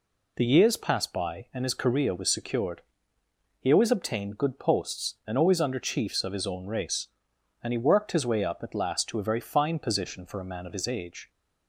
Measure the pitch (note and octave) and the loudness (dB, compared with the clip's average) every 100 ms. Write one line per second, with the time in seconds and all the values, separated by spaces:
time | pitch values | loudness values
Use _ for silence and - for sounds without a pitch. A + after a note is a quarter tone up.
0 | _ _ _ - A#2+ C#3+ A3 - - A#2+ | _ _ _ -2 4 6 6 2 -2 -2
1 | - F#2 E2+ F2 - B2+ B2+ - B2+ C3 | 0 -2 -2 -4 -10 -6 -4 0 2 2
2 | B2+ F#2 - - - B2+ F#2+ E2+ _ _ | 0 0 -2 -2 -2 -2 -2 -6 _ _
3 | _ _ _ _ _ _ C3 D#3+ A3+ A3 | _ _ _ _ _ _ 4 6 6 2
4 | - A2+ G2+ G2+ C#3 - - A2+ - - | 0 -4 -4 -2 -2 0 0 0 0 -8
5 | - - - A#2+ F3 E3+ C#3 B2+ - - | -8 -10 -4 2 4 4 2 -2 -4 -2
6 | G#2 - G2 G2 G2 F#2 F#2 A2 E2+ - | -2 -4 -4 -4 -4 -6 -4 -4 -4 -6
7 | - _ _ _ _ _ A#2+ A#2+ B2 G3+ | -8 _ _ _ _ _ -4 0 4 4
8 | - E3 B2 A2 F2+ E2+ A2+ G#2+ F#2+ F2 | 4 -2 2 0 0 -2 -6 -2 -2 -2
9 | - A2 G2 A2+ - D3 D3+ E3 - G#2 | -2 -2 -2 -2 0 0 2 -2 -2 -2
10 | E2+ - F2+ G2+ F#2 F2+ F2+ F#2+ A#2+ A#2+ | -4 -8 -8 -8 -6 -8 -8 -6 -4 -4
11 | F2 - - _ _ _ | -6 -12 -18 _ _ _